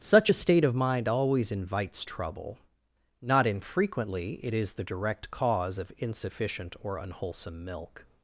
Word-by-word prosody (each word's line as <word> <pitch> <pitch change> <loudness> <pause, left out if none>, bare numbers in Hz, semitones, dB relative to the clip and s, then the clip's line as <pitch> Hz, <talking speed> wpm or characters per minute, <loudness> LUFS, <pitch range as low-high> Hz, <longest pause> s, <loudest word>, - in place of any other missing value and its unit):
Such 210 0 +9
a - - +8
state 175 -3 +7
of 130 -4 +3
mind 130 -3 0
always 130 -1 +2
invites 95 -1 -2
trouble; - - -7 0.6
not 130 0 +4
infrequently 105 - -3
it 120 - -5
is 110 -3 -1
the - - -7
direct 105 +4 -5
cause 95 -7 -1
of 95 - -9
insufficient 105 -6 -3
or 100 -2 -6
unwholesome 85 -2 -5
milk. 90 0 -12
110 Hz, 145 wpm, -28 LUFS, 95-130 Hz, 0.6 s, Such